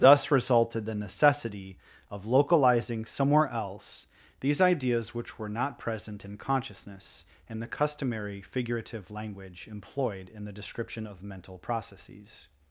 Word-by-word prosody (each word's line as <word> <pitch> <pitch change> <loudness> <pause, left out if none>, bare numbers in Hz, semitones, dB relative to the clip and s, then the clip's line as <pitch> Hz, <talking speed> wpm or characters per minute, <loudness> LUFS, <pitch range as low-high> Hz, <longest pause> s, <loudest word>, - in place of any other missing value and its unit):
Thus 140 +3 +9
resulted 115 -4 +4
the 110 - -3
necessity 105 -3 +2 0.3
of 100 0 -9
localizing 125 -3 +4
somewhere 145 +5 +4
else 105 -4 -5 0.3
these 145 +2 +2
ideas 125 - +3
which 120 0 -7
were 110 - -6
not 120 +7 -2
present 105 -3 -6
in 100 +1 -10
consciousness 120 -6 -4 0.2
in 110 - -7
the 115 - -5
customary 120 -10 -2
figurative 115 -2 -5
language 100 -4 -10
employed 105 -2 -5
in 105 -1 -10
the 105 - -8
description 110 +2 -7
of 100 -4 -13
mental 95 -2 -12
processes. 105 -2 -7
110 Hz, 130 wpm, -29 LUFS, 100-130 Hz, 0.3 s, Thus